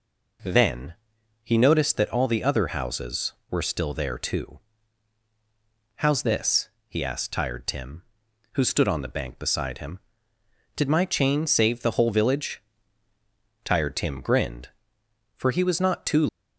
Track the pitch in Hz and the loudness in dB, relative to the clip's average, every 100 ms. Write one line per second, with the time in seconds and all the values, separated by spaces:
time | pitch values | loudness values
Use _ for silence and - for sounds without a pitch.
0 | _ _ _ _ - 95 101 62 67 - | _ _ _ _ 0 2 2 0 -10 -14
1 | _ _ _ _ - 113 127 156 143 - | _ _ _ _ 0 4 6 4 2 0
2 | - 123 127 117 113 127 85 76 62 - | 0 0 0 0 0 0 -2 -2 -4 -6
3 | 62 60 - _ _ 87 - - 78 71 | -6 -6 -8 _ _ -4 -2 -2 -2 -2
4 | 69 62 - 87 - 65 _ _ _ _ | -4 -4 -4 -4 -4 -14 _ _ _ _
5 | _ _ _ _ _ _ _ _ _ - | _ _ _ _ _ _ _ _ _ -2
6 | 151 143 - 87 - - - _ _ 85 | 0 2 0 0 0 -2 -4 _ _ -4
7 | 67 62 - - 69 60 - 69 65 80 | -4 -4 -6 -4 -4 -4 -8 -8 -10 -12
8 | _ _ _ _ _ - 127 - 117 78 | _ _ _ _ _ -2 0 2 2 2
9 | 64 76 65 - 76 - 67 64 73 92 | -2 -6 -8 -8 -6 -4 -4 -6 -10 -10
10 | _ _ _ _ _ _ _ - 139 160 | _ _ _ _ _ _ _ -4 0 2
11 | 185 - 135 143 156 - 110 117 117 - | 0 2 2 2 0 2 2 2 0 2
12 | 117 104 113 143 - - _ _ _ _ | 4 4 2 2 -4 -10 _ _ _ _
13 | _ _ _ _ _ _ - 87 73 - | _ _ _ _ _ _ -2 0 0 -2
14 | 82 67 65 127 67 60 64 _ _ _ | -4 -4 0 0 0 -8 -16 _ _ _
15 | _ _ _ _ 131 127 180 165 185 - | _ _ _ _ 0 2 0 2 0 -2
16 | - 156 147 _ _ | 0 2 2 _ _